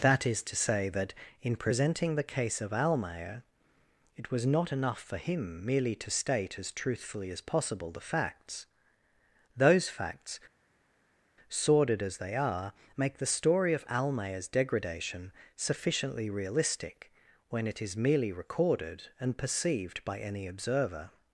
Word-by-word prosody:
That 135 0 +7
is 115 -3 +2
to - - -7
say 100 -4 +3
that, 95 0 -3 0.3
in 120 -2 0
presenting 155 +8 +2
the 145 0 -1
case 120 -5 0
of 105 -3 -5
Almayer, 120 - 0 0.7
it - - -11
was 125 -1 +1
not 160 +3 +3
enough 130 -4 -1
for - - -7
him 105 - -4
merely 125 -4 +1
to - - -9
state 95 -2 +1
as 95 -1 -6
truthfully 105 -6 -4
as 90 - -7
possible 110 - -2
the - - -11
facts. - - -3 0.9
Those 170 +7 +8
facts, - - -7 1.1
sordid 145 -8 +5
as 95 -1 -3
they 95 +5 -6
are, 100 -9 -1 0.2
make 135 0 0
the 135 - -4
story 170 +4 +5
of 150 - 0
Almayer's 120 -8 -1
degradation 90 -7 -1 0.3
sufficiently 115 -5 -1
realistic, 100 +11 -1 0.4
when 115 -1 -2
it 105 - -5
is 105 -2 -5
merely 130 -2 +3
recorded 90 - -1
and 125 -1 -2
perceived 135 - -1
by 100 0 -4
any 100 -2 -6
observer. 100 - -2
120 Hz, 140 wpm, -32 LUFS, 95-140 Hz, 1.1 s, Those